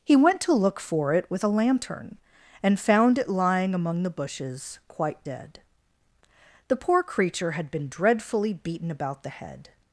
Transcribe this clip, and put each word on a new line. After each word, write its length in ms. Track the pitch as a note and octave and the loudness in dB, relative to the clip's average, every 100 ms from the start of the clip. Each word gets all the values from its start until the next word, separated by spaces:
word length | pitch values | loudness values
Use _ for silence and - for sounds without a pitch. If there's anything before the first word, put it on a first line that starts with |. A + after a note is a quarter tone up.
He 120 | - | 6
went 260 | C#4+ D#4 F#4+ | 6 6 4
to 120 | - | 2
look 260 | C4+ F#3+ - | 4 2 0
for 340 | - D#3+ C#3+ | -4 -2 2
it 160 | E3 - | 0 0
with 140 | F#3 | -2
a 40 | G#3 | 0
lantern, 680 | G#3 A#3 C4 - - - - _ _ _ - | 2 2 0 -2 -10 -12 -18 _ _ _ -2
and 160 | G3 G3 | 0 2
found 380 | - G#3+ A#3+ A#3 | 4 6 6 4
it 120 | - | 0
lying 440 | F#3 F#3 F#3 F#3+ | 0 2 2 0
among 300 | F#3 E3+ E3+ | 0 -2 -2
the 60 | F3+ | -4
bushes, 720 | E3+ C#3 - C3+ B2+ - - _ | -4 -8 -6 -8 -8 -12 -18 _
quite 360 | - D#3 - | -4 -4 -4
dead. 360 | D3+ B2 B2+ - _ _ _ _ _ _ _ _ _ _ _ | -12 -12 -14 -20 _ _ _ _ _ _ _ _ _ _ _
The 100 | B3+ | -4
poor 260 | - F4+ | 2 0
creature 500 | F4 - F#3 - E3+ | 0 -2 -2 -2 -4
had 180 | D#3 D3+ | -4 -6
been 180 | D#3 C#3+ | -6 -8
dreadfully 640 | C#3+ G3+ A#3 - A3+ G#3+ | 0 2 2 -2 -4 -2
beaten 380 | F#3 E3+ E3 E3 | -4 -8 -6 -6
about 320 | C#3+ C#3 C#3 | -4 -6 -6
the 60 | C3+ | -12
head." 420 | - - C3+ C#3+ _ _ | -12 -16 -16 -20 _ _